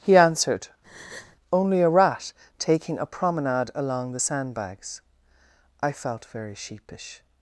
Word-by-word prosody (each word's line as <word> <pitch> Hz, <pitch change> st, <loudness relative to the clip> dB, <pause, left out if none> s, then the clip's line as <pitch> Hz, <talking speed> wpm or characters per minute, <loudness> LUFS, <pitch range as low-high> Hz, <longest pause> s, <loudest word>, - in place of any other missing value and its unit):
He 195 Hz, -2 st, +8 dB
answered, 165 Hz, -2 st, +4 dB, 0.8 s
"Only 185 Hz, 0 st, +3 dB
a 170 Hz, -, +6 dB
rat 185 Hz, +1 st, +4 dB, 0.3 s
taking 160 Hz, 0 st, 0 dB
a 150 Hz, -, -4 dB
promenade 135 Hz, -10 st, -2 dB
along 125 Hz, -3 st, -4 dB
the 125 Hz, -, -3 dB
sandbags." 120 Hz, -9 st, -4 dB, 0.8 s
I 145 Hz, -, 0 dB
felt 125 Hz, -5 st, -8 dB
very 110 Hz, -3 st, -12 dB
sheepish. 105 Hz, +1 st, -14 dB
140 Hz, 120 wpm, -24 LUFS, 125-170 Hz, 0.8 s, He